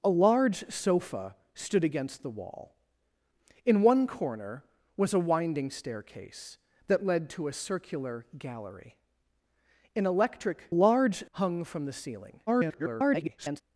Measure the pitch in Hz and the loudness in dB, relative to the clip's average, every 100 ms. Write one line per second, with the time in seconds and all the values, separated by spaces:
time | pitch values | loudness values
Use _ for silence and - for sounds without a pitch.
0 | 202 175 202 240 262 185 - - 202 180 | 2 6 6 6 4 0 -8 -4 2 2
1 | - 110 95 - _ - - 202 160 143 | 0 -8 -10 -14 _ -14 -2 0 2 -2
2 | 135 - 135 107 90 - - _ _ _ | -6 -8 -10 -10 -12 -14 -18 _ _ _
3 | _ _ _ _ _ _ 254 208 220 262 | _ _ _ _ _ _ 2 6 6 6
4 | 262 - 147 110 101 127 _ _ _ - | 0 -2 -6 -6 -10 -12 _ _ _ -2
5 | 196 190 170 160 170 147 135 - 131 110 | 2 2 2 2 2 -2 -4 -8 -10 -10
6 | - - 95 - - - _ _ - 190 | -12 -18 -16 -16 -18 -20 _ _ 0 0
7 | 196 170 151 - 147 127 - 185 - 156 | 2 -2 -2 -8 -8 -8 -8 -8 -6 -8
8 | 131 117 113 139 139 117 101 95 117 _ | -6 -8 -12 -14 -12 -10 -12 -14 -20 _
9 | _ _ _ _ _ _ _ _ _ 220 | _ _ _ _ _ _ _ _ _ -2
10 | 190 180 240 - 208 165 - 170 202 247 | 0 2 0 0 -6 -6 -2 4 6 6
11 | 262 180 - - 190 175 165 165 143 131 | 2 0 -10 -4 -2 -2 -6 -6 -8 -8
12 | - 107 98 - - 247 160 - 240 226 | -12 -12 -14 -10 -2 0 0 -2 -6 0
13 | 277 233 147 - 147 - _ | 2 2 -2 -6 -8 -8 _